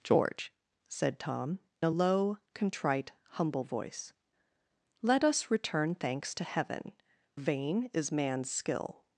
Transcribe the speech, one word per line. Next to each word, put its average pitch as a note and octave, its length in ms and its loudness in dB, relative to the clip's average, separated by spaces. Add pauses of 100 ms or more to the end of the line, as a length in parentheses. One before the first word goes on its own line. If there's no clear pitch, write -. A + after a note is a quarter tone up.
"George," - 500 2 (340)
said C#3 320 -2
Tom, C#3 400 -4 (240)
a E3 60 4
low, F#3+ 500 2 (160)
contrite, C#3 580 0 (200)
humble D3 320 0
voice, - 500 -6 (880)
"let C4 220 4
us D4+ 280 2
return E3 440 0
thanks C#3 400 -4
to - 80 -6
Heaven, - 500 -4 (420)
vain D3 580 0
is D#3 180 0
man's C3+ 400 0
skill." - 540 -4 (140)